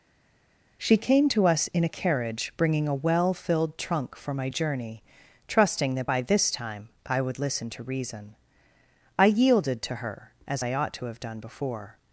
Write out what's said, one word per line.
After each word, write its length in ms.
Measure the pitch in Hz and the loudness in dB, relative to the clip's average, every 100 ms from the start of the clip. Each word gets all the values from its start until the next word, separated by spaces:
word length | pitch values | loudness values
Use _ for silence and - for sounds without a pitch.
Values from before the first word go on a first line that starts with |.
| _ _ _ _ _ _ _ _ | _ _ _ _ _ _ _ _
She 140 | - 220 | 4 4
came 320 | - 269 294 | 6 4 4
to 180 | 220 185 | 4 4
us 200 | 156 - | 4 0
in 100 | 175 | 0
a 60 | 170 | 0
carriage, 640 | - 180 135 117 117 - - | 0 0 0 -2 -6 -10 0
bringing 320 | 165 156 151 | 2 2 0
a 60 | |
well 400 | 139 156 170 180 | 0 2 2 2
filled 420 | 180 - 160 160 - | -2 0 0 0 -4
trunk 400 | - 160 123 - | -4 -4 -4 -8
for 160 | - | -6
my 160 | 139 135 | -4 -4
journey, 560 | 127 156 135 117 110 _ - - _ | -2 -2 -2 -6 -12 _ -20 -20 _
trusting 500 | - - 208 - 139 | 0 4 4 2 -2
that 120 | 131 | 0
by 160 | 123 127 | 0 -2
this 300 | 123 202 - | 2 2 2
time 380 | - 113 104 107 _ - | -4 -8 -10 -14 _ -4
I 120 | 131 | -2
would 200 | 131 127 | 0 -2
listen 320 | 139 - 117 | -4 -4 -8
to 120 | - | -10
reason. 520 | 123 131 123 107 104 104 _ _ _ _ _ _ _ - | -6 -6 -6 -10 -16 -20 _ _ _ _ _ _ _ 4
I 80 | |
yielded 560 | 196 214 262 233 135 120 | 4 6 4 4 2 -4
to 140 | - 123 | -6 -6
her, 360 | 117 98 - _ - | -8 -10 -16 _ -8
as 160 | 139 | -4
I 140 | 123 | -2
ought 180 | 135 151 | -2 -4
to 120 | - 120 | -6 -10
have 140 | 110 | -8
done 180 | 117 110 | -10 -10
before. 580 | 113 - 139 113 104 - _ | -12 -8 -6 -6 -12 -20 _